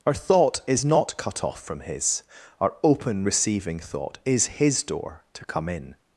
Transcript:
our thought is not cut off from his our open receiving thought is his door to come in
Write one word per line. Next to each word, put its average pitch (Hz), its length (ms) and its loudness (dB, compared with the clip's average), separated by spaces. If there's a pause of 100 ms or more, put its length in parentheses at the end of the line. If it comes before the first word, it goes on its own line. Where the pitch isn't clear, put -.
our 147 120 2
thought 175 500 4
is 127 180 2
not 147 340 2
cut - 260 -6
off - 180 -6
from 73 200 -8
his - 420 -4 (360)
our - 240 0
open 117 420 2
receiving 95 560 0
thought - 480 -8
is 127 200 2
his - 380 0
door - 500 -8
to - 100 -16
come 80 240 -6
in 71 280 -8 (200)